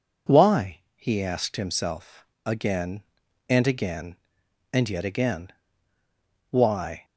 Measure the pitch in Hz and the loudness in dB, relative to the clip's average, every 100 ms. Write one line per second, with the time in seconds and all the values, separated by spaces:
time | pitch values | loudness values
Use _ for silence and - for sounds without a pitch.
0 | _ _ - 139 196 180 92 - _ _ | _ _ 6 8 8 4 -2 -10 _ _
1 | - 107 95 87 - - 95 - 90 80 | -4 -2 -2 -6 -6 -6 -6 -4 -6 -8
2 | - - _ _ - 113 107 92 90 95 | -14 -20 _ _ -6 -4 -2 -2 -4 -10
3 | _ _ _ _ - 127 127 127 95 82 | _ _ _ _ 0 2 2 -2 -6 -6
4 | 87 85 _ _ _ _ _ 127 113 90 | -12 -18 _ _ _ _ _ -2 -2 -2
5 | 98 98 123 85 90 _ _ _ _ _ | -4 -4 -4 -4 -10 _ _ _ _ _
6 | _ _ _ _ _ 127 117 101 82 82 | _ _ _ _ _ 2 2 0 -6 -10
7 | _ | _